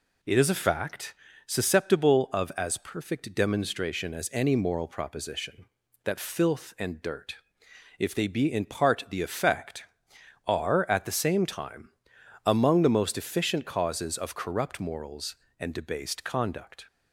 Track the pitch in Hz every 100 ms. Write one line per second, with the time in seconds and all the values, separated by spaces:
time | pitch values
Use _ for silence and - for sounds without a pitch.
0 | _ _ - 107 139 185 - 78 98 -
1 | - - - - - - - 190 - 175
2 | 151 135 131 98 92 - 87 - - -
3 | - - - 98 101 104 95 - 87 80
4 | 90 82 82 120 135 131 90 85 82 -
5 | 76 80 76 71 - - - _ _ _
6 | - 98 - - 170 147 - - 95 78
7 | 85 71 - - _ _ _ - - _
8 | 101 - 104 98 147 117 98 - 139 120
9 | - 92 85 - 170 - - - - _
10 | _ - - _ - 90 82 165 - 98
11 | - - 151 190 185 - 67 - - _
12 | _ - - - - 110 131 170 156 107
13 | 98 - - 175 175 160 - 98 85 80
14 | 82 80 90 - - 92 - - 90 80
15 | 71 73 - - _ _ 85 78 80 76
16 | 67 - - 131 113 78 - - - _
17 | _